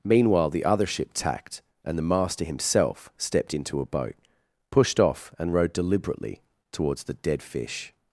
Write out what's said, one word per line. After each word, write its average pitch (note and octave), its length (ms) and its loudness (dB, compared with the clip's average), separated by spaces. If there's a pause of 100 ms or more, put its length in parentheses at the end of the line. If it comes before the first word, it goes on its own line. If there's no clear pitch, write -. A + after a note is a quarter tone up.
Meanwhile G#2 460 4
the D#2 160 -2
other G2+ 200 2
ship - 280 -6
tacked, - 480 -6 (240)
and E2 120 -4
the D#2+ 60 -2
master F2+ 420 0
himself - 720 -2
stepped - 380 -2
into D2 280 -4
a C2 60 -6
boat, A#1+ 280 -4 (560)
pushed - 280 4
off E2+ 400 2
and E2+ 140 -2
rowed F2 200 2
deliberately F2+ 680 -4 (300)
towards D2 340 -4
the C2+ 100 -8
dead D2 260 -2
fish. - 520 -10 (200)